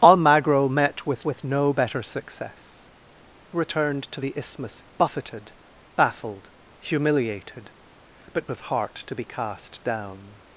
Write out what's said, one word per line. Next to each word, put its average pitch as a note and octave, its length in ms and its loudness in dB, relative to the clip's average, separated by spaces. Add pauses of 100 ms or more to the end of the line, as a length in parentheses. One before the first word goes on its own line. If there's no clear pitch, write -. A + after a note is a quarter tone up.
Almagro D3+ 640 8
met C#3+ 380 0
with C#3+ 220 -4
with D3 200 -4
no C#3+ 280 0
better B2+ 300 -2
success. - 840 -12 (640)
Returned D3+ 580 0
to D3 100 -8
the C3+ 160 -4
isthmus - 480 -10 (160)
buffeted, B2 520 -2 (460)
baffled, A2+ 540 0 (280)
humiliated, C3 920 -2 (640)
but D#3+ 160 -4
of A#2+ 180 -6
heart A2 380 -4
to - 80 -10
be A2+ 100 -6
cast - 580 -10
down. G2+ 580 -8 (180)